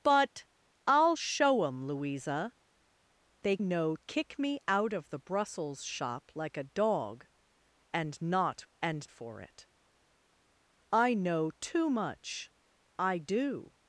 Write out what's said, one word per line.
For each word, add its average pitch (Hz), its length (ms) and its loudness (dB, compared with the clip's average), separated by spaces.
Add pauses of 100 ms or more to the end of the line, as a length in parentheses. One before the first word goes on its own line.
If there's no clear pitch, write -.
"But 277 420 4 (420)
I'll 311 280 6
show 269 500 2
'em, 131 200 -6
Louisa! 143 680 -4 (880)
They 196 180 2
know 170 360 2 (120)
kick - 320 -4
me 285 280 -2
out 208 260 0
of 175 160 -8
the 147 100 -10
Brussels 175 640 -6
shop - 520 -6
like 156 220 -6
a 147 60 -6
dog 139 640 0 (680)
and 156 280 -4
not 170 460 0 (140)
and 156 260 -4
for 110 360 -14
it! - 240 -18 (1300)
I 240 220 4
know 170 360 0 (100)
too 330 300 0
much, - 600 -4 (460)
I 185 200 0
do!" 202 560 -4 (160)